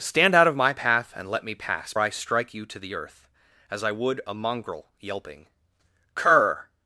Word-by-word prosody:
Stand 180 +4 +4
out 170 -1 +9
of 165 - +1
my 135 +1 +3
path 120 -3 0
and 95 0 -12
let - - -4
me 110 - -8
pass - - -6
I 105 0 +1
strike 120 +3 -3
you 105 0 -12
to 110 - -14
the 95 0 -11
earth - - -12 0.4
as 105 +2 -7
I 110 - 0
would 125 +5 -4
a 100 - -8
mongrel, 115 +1 -7
yelping - - -12 0.7
cur!" - - +4
115 Hz, 190 wpm, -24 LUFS, 105-130 Hz, 0.7 s, out